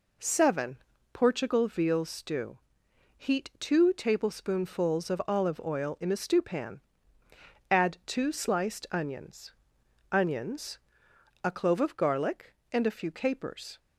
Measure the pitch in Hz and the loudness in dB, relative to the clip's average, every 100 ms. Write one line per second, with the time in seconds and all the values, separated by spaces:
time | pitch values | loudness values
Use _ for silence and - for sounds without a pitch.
0 | _ _ - - 311 170 123 131 _ _ | _ _ -4 4 4 4 -6 -8 _ _
1 | _ - 247 240 262 233 226 - 165 165 | _ 2 2 4 0 2 2 0 2 2
2 | 160 - - 147 110 127 _ _ _ _ | -2 -10 -6 -4 -4 -12 _ _ _ _
3 | _ _ - 269 - _ - 302 349 370 | _ _ -2 -2 -2 _ 0 4 4 4
4 | 233 214 214 - - 190 180 - 175 160 | 0 0 0 -4 -4 -2 -2 0 0 0
5 | - 180 - 202 185 156 165 143 143 - | -2 -4 0 0 0 -2 -4 -2 -4 -4
6 | 175 196 - 339 - 165 113 139 _ _ | -2 -2 2 0 0 -8 -8 -12 _ _
7 | _ _ _ - - _ _ 190 180 - | _ _ _ -20 -20 _ _ 4 4 0
8 | - - 269 - - 180 196 - - 175 | -6 -2 -2 -2 0 0 0 -6 -6 -4
9 | 147 135 - - - _ _ _ _ _ | -4 -6 -14 -20 -20 _ _ _ _ _
10 | _ 190 180 127 135 285 - - _ _ | _ 2 2 0 -4 -8 -10 -14 _ _
11 | _ _ _ _ 180 - 180 175 302 - | _ _ _ _ -6 0 0 2 0 2
12 | 156 135 160 - - _ _ 240 226 - | 0 2 -2 -4 -14 _ _ 0 0 -2
13 | 170 - 262 262 - - - - _ | -8 -2 -2 -2 -8 -10 -16 -18 _